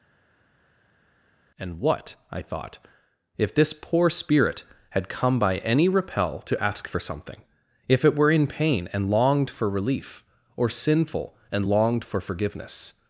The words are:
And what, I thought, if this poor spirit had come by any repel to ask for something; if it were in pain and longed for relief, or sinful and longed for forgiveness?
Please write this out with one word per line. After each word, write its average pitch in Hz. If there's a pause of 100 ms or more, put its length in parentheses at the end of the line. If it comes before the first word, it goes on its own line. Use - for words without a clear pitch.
(1600)
And 87
what, - (160)
I 87
thought, - (580)
if 104
this 151
poor 170
spirit - (280)
had 92
come 127
by 95
any 135
repel 107
to -
ask -
for 85
something; - (460)
if 127
it 143
were 147
in 151
pain 123
and 98
longed 135
for 107
relief, 104 (300)
or 123
sinful 151 (140)
and 101
longed 110
for 98
forgiveness? - (160)